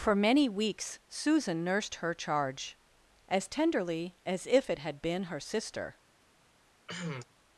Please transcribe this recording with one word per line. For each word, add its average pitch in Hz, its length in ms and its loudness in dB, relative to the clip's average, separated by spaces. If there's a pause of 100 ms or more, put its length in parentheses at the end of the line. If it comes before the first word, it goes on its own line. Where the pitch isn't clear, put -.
For 214 140 4
many 240 340 6
weeks 208 480 -2 (100)
Susan 240 560 2
nursed 190 380 -2
her 170 140 0
charge, 143 600 -2 (520)
as 190 200 0
tenderly 185 760 0
as 180 220 -2
if 254 240 4
it 165 80 0
had 143 240 -8
been 175 220 -2
her 165 160 -8
sister. 110 560 -6 (1600)